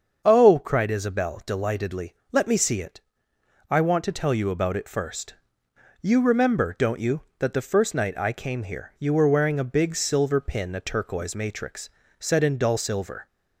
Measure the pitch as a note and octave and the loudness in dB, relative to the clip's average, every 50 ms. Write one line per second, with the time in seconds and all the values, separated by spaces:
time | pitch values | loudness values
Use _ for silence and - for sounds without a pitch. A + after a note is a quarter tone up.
0 | _ _ _ _ _ G#3+ A3 A#3+ B3 G#3+ E3+ C#3+ - - - B2 A2 G#2+ G#2+ G2+ | _ _ _ _ _ 6 8 10 10 8 8 8 0 -2 0 0 0 0 -2 -2
1 | F#2+ G#2 F#2 G2 F2+ E2+ - - - - G#2 F#2+ G2+ G#2 G#2+ G2 G2+ F#2 F#2 F#2 | -4 -4 -4 -4 -4 -4 -6 -10 -8 -6 -4 -4 -2 -4 -2 -4 -4 -6 -6 -6
2 | F2 F2 _ _ _ _ - C4+ - A3+ A#3+ G3+ - - A#2+ F#2+ E2 E2+ _ - | -8 -10 _ _ _ _ 0 0 2 2 0 0 0 0 -2 -4 -6 -10 _ -20
3 | _ _ _ _ _ _ _ _ _ _ _ _ _ _ C#3+ D#3 D#3+ E3 F3 E3+ | _ _ _ _ _ _ _ _ _ _ _ _ _ _ 0 2 2 2 0 0
4 | - G3 E3+ - - D3 B2+ A2 G#2 G2 F#2 F2 F#2+ F#2 F#2+ G2+ - - - A2 | -2 -4 -6 -2 -2 0 0 0 0 -2 0 0 -2 -2 -2 -4 -6 -6 -6 -6
5 | F2 D#2 - - - - - _ _ _ _ _ _ _ _ _ _ _ _ _ | -6 -6 -10 -12 -14 -14 -18 _ _ _ _ _ _ _ _ _ _ _ _ _
6 | - F3+ A#3 B3+ B3 B3 A#3 A#3+ B3+ B3+ A#3+ E3 G2+ E2+ F2+ _ B2+ A2+ A#2+ - | -2 0 2 2 4 2 4 4 2 2 2 2 0 -2 0 _ -2 -2 -2 -2
7 | A2+ A#2 C#3 D#3+ - _ _ _ C3+ B2+ - C3+ - - - G3 A3 - - C#3 | -2 -2 -2 -4 -8 _ _ _ -4 -2 -2 -4 -4 2 2 2 2 2 -2 -4
8 | G#2 G2 - - G2 G#2+ A#2+ - - C#3 B2+ B2 A2 F#2+ F2 B1+ - - _ _ | -4 -4 -4 -4 -4 -4 -4 -6 -8 -8 -6 -6 -8 -8 -10 -12 -12 -16 _ _
9 | C#3+ C#3+ D3 D#3 D#3 D3 C#3+ D3 D3 D3+ D3+ C#3+ C3 B2 - D3 E3 E3 E3 - | -4 0 2 4 4 4 4 2 2 0 0 -2 -4 0 0 0 0 0 -2 -6
10 | - - D3 C#3 C#3+ C3+ C#3+ C#3 - - - A2+ F#2 F2+ F#2 F#2 _ - - A2 | -4 0 2 2 2 2 0 -2 -2 -2 -6 -4 -6 -4 -8 -8 _ -4 -4 -4
11 | G2+ - G2+ F2 F2 F2 - G#2 G#2+ G#2+ - - - C2 _ - - - _ _ | -4 -4 -6 -6 -6 -6 -6 -6 -6 -6 -6 -8 -12 -12 _ -14 -16 -16 _ _
12 | _ _ _ _ - - E3 D#3+ D3+ D3 C#3 B2 B2 A#2 A#2 A2 - - G#2+ G2 | _ _ _ _ -4 -2 0 2 2 0 0 0 0 0 0 0 -2 -4 -4 -4
13 | F#2+ - - - - _ _ _ _ _ _ _ | -4 -6 -12 -16 -16 _ _ _ _ _ _ _